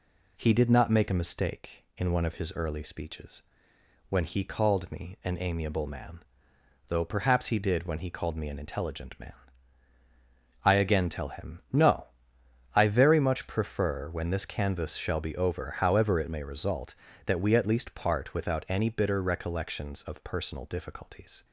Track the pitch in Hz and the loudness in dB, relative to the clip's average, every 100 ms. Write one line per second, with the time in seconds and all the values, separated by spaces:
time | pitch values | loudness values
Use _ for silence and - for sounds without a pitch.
0 | _ _ _ _ 117 107 120 120 117 110 | _ _ _ _ 2 4 6 6 6 4
1 | 104 92 85 - 92 - - - _ - | 4 2 2 2 -2 -4 -16 -20 _ -2
2 | 90 87 82 - 80 82 80 76 76 - | 0 2 0 -2 -6 -2 -4 -4 -6 -8
3 | 76 - - - _ _ _ _ _ _ | -10 -12 -14 -16 _ _ _ _ _ _
4 | _ 95 82 98 95 - 107 98 92 80 | _ 0 0 -2 -4 0 2 2 -2 -10
5 | 87 - - - 90 82 78 80 73 71 | -12 -6 -4 -2 -2 -2 -2 -4 -4 -8
6 | 110 82 _ _ _ _ _ _ _ 85 | -12 -16 _ _ _ _ _ _ _ -2
7 | 85 104 135 123 - 110 98 87 85 78 | 0 -2 2 2 2 0 0 0 -2 -6
8 | 90 - 85 80 76 71 73 - 85 76 | -6 -4 -4 -4 -6 -6 -8 -4 -6 -6
9 | 65 - 60 - - _ _ _ _ _ | -14 -12 -16 -16 -20 _ _ _ _ _
10 | _ _ _ _ _ _ 98 98 95 98 | _ _ _ _ _ _ 4 4 6 4
11 | 90 - 71 - - 82 _ 135 160 80 | 2 -2 -6 -8 -12 -14 _ 4 6 4
12 | - _ _ _ _ _ _ 104 107 107 | -4 _ _ _ _ _ _ 4 4 6
13 | 143 160 135 131 - - 101 - 87 69 | 6 6 4 0 -2 -4 -2 0 -2 -2
14 | 73 82 82 98 - - 98 87 80 - | -6 -2 0 0 -2 -2 0 0 -4 -4
15 | - 80 80 - 92 82 67 - 92 101 | -2 -2 -2 0 0 0 -8 0 2 4
16 | 107 85 73 78 71 71 101 78 62 - | 4 0 0 -6 -6 -4 -2 -4 -6 -14
17 | - - - 87 101 113 104 117 - - | -20 -12 -2 0 4 4 4 0 -2 -4
18 | 92 78 - 85 87 80 - 95 113 107 | 0 0 -2 -6 -2 -4 -2 0 0 0
19 | 101 98 90 87 87 85 78 - 73 71 | 0 0 0 -2 -4 -4 -6 -8 -6 -8
20 | - 78 - 90 - 69 - 85 - - | -8 -12 -6 -4 -4 -8 -6 -8 -8 -14
21 | - - 95 - _ | -16 -18 -14 -16 _